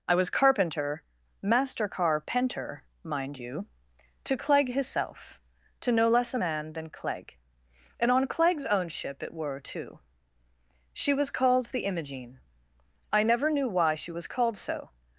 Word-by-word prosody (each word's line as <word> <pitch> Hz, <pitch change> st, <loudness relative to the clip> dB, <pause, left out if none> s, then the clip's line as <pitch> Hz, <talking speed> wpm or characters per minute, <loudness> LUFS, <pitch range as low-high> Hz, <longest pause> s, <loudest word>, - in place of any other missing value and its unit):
I 175 Hz, -, +5 dB
was 185 Hz, 0 st, +3 dB
carpenter, 165 Hz, -, +2 dB, 0.4 s
master 235 Hz, +1 st, +2 dB
car 165 Hz, -5 st, +1 dB
penter, 250 Hz, +9 st, -3 dB, 0.2 s
mind 140 Hz, 0 st, -5 dB
you, 120 Hz, -4 st, -7 dB, 0.6 s
to 270 Hz, -, +1 dB
Clegg 285 Hz, 0 st, +3 dB
hisself, 260 Hz, +1 st, -1 dB, 0.4 s
to 245 Hz, -, +1 dB
no 230 Hz, 0 st, +4 dB
less 240 Hz, +2 st, +4 dB
a 255 Hz, -, 0 dB
man 155 Hz, -8 st, -2 dB
than 160 Hz, -1 st, -8 dB
Clegg. 60 Hz, -, -7 dB, 0.6 s
And 235 Hz, +1 st, +3 dB
on 260 Hz, +1 st, +3 dB
Clegg's 330 Hz, -3 st, +2 dB
own 190 Hz, -5 st, +1 dB
ship 140 Hz, -3 st, -5 dB
it -, -, -6 dB
were, 145 Hz, -4 st, -6 dB
too. -, -, -8 dB, 0.9 s
She 285 Hz, -, +4 dB
was 280 Hz, 0 st, +2 dB
called 255 Hz, -1 st, +3 dB
the 250 Hz, -5 st, -3 dB
Imogene. 135 Hz, -9 st, -6 dB, 0.7 s
I 210 Hz, 0 st, +4 dB
never 235 Hz, +7 st, +3 dB
knew 280 Hz, -4 st, 0 dB
why 170 Hz, -5 st, +3 dB
she 165 Hz, +2 st, -5 dB
was 170 Hz, 0 st, -3 dB
called 235 Hz, -3 st, 0 dB
so. -, -, -1 dB
210 Hz, 155 wpm, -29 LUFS, 155-255 Hz, 0.9 s, I